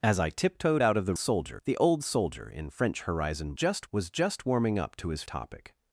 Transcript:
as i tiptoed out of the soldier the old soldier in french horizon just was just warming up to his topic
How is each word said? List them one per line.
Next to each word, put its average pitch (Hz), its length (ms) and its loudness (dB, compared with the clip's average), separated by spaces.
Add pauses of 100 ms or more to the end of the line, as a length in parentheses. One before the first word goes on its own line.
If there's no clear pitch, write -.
as 104 160 4
i 80 120 2
tiptoed 160 500 0
out 110 160 6
of 101 100 2
the 92 120 2
soldier - 460 -2
the 139 140 0
old 156 260 4
soldier - 440 -2
in 73 220 -8
french - 320 -2
horizon 78 520 -2
just 180 380 -2
was 92 180 -2
just - 360 -2
warming 117 320 2
up 87 200 -4
to 87 120 -6
his 78 180 -4
topic - 480 -10 (180)